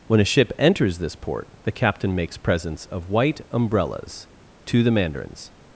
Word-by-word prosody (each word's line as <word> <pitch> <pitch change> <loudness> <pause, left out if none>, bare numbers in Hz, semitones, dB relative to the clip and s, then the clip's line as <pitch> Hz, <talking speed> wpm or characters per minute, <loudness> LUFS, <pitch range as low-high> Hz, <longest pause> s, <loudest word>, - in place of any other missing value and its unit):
When 110 -1 +5
a 105 - +5
ship - - +4
enters 90 -4 +4
this 80 -4 -6
port, - - -8
the - - -2
captain 95 -2 0
makes 85 -2 -4
presents 85 -3 -3
of 90 -2 -9
white 120 +10 +1
umbrellas 110 -6 -2 0.4
(to 120 -1 +3
the 120 - +4
mandarins). 90 -10 -3
95 Hz, 165 wpm, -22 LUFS, 85-115 Hz, 0.4 s, When